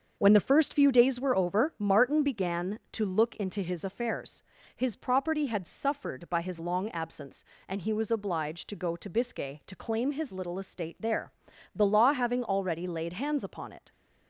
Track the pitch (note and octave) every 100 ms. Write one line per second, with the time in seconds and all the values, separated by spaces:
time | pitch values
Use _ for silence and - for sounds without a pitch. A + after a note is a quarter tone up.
0 | _ _ G3 G#3 - C#4+ D4 - C#4+ A#3+
1 | B3+ B3 C4+ G#3 F3 G3 D#4 _ G3+ G3
2 | B3 D4+ C#4 A3 F3 E3+ F3+ G#3+ _ -
3 | G3+ F#3 A3+ - F#3+ G#3 F3 F3 F#3+ -
4 | A#3 C#3+ - - _ _ - _ B3 -
5 | - B3+ D4 D4+ C#4 A3+ F3 - C#4 D4
6 | F3+ C3+ E3+ E3+ F3 E3+ E3+ F3+ G3+ E3+
7 | E3 - C#3 - - - - G3 F3 G#3+
8 | A3 A3+ G3 E3 D3+ E3+ - F3+ F3 E3+
9 | F#3+ G#3 B3 - C#3 D3+ - - - A3
10 | C4 C#4 D4+ F#3 F3 F3+ F#3+ - E3 -
11 | A3 F#3 F#2 _ _ - - F3 G3+ G#3
12 | A#3+ C4+ A#3+ B3 A#3+ G3 F#3 E3 F3+ E3
13 | E3+ F3+ C#4+ D4 G3+ - B2 E2 - _
14 | _ _